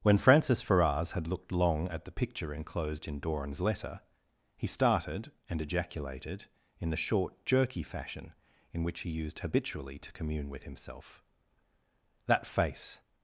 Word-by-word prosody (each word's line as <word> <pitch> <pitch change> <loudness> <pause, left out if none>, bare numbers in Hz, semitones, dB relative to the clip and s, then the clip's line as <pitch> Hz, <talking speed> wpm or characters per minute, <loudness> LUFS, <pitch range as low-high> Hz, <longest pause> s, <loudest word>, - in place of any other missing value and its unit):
When 105 -1 +8
Francis 130 +2 +8
Ferrars 85 -4 +4
had 80 -3 -3
looked 90 +1 -5
long 90 -2 +3
at 80 -3 -7
the - - -10
picture 75 -1 -3
enclosed 75 0 -4
in 75 -2 -6
Doran's 70 -2 -3
letter 110 -2 -1 0.6
he - - -3
started, - - +2 0.2
and 80 -2 -3
ejaculated, 75 -4 -4 0.3
in 85 - -3
the 80 - -1
short, 90 +4 +1
jerky 130 -8 +3
fashion - - -8 0.4
in 85 0 -2
which 85 - -3
he 85 - -5
used 80 -1 -4
habitually 70 +1 -2
to - - -10
commune 75 -2 -4
with 70 -1 -10
himself, - - -9 1.0
"That - - +4
face! - - 0
80 Hz, 150 wpm, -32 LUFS, 75-90 Hz, 1.0 s, When